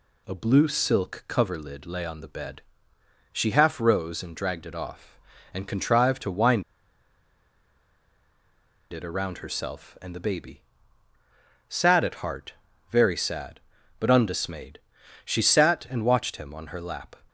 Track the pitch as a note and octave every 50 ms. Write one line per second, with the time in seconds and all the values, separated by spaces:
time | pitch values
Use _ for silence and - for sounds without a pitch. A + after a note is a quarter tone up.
0 | _ _ _ _ _ - G2 F2 - A2+ B2 C#3 D#3+ D3 - - - - A#2+ G2+
1 | F2+ - - - _ - - B2+ A#2 F#2+ F2+ D#2+ D2+ D2 C#2+ C#2+ - E2 F2 F2+
2 | F2 E2 D#2+ D#2 D2+ - _ D2+ D2 C#2 - - - _ _ _ _ _ _ _
3 | _ _ _ _ _ _ _ - - A2 G2+ C#3 D#3 D#3+ - - A#2 A#2 A2 F2+
4 | D#2+ E2+ E2 - F2 E2+ E2 - G2 F#2 F2+ E2 D#2+ E2+ D#2 E2 D#2 C#2 - -
5 | - - _ _ _ - - - - - - F#2+ F#2+ - G#2+ G2 - - A#2 A#2
6 | B2 C3 C3 - - G#2 F2+ F#2 A2 B2 B2+ G#2 E2+ _ _ _ _ _ _ _
7 | _ _ _ _ _ _ _ _ _ _ _ _ _ _ _ _ _ _ _ _
8 | _ _ _ _ _ _ _ _ _ _ _ _ _ _ _ _ _ _ E2+ D#2+
9 | E2+ E2+ E2 F#2+ G2 F#2+ F#2 - - D#2 - - - C2+ C#2+ - - - - -
10 | - F2+ F2 F2 F2 A2 G2 E2+ - C2 D2 - _ _ _ _ _ _ _ _
11 | _ _ _ _ _ _ _ _ _ _ _ _ _ _ - - - F3 F3+ E3+
12 | A#2+ F2+ - - - E2+ C#2+ C2+ - - - _ _ _ _ _ _ _ - A#2+
13 | A#2 G2+ F2 - - - E2+ D#2 C#2 C2+ - - _ _ _ _ _ _ _ _
14 | - A2+ B2+ B2+ A#2 G2 F2 - - - E2 D2+ C2+ C2+ D2 - _ _ _ _
15 | - - - - _ - - A2+ G#2+ - - D#3 D3 E3 E3+ - - - C3 A#2+
16 | G#2+ A#2+ B2 A#2+ - - - - F2 C#2+ C#2+ D#2 D#2+ D#2 - F2 E2+ F2 D#2 C#2+
17 | - - - _ _ _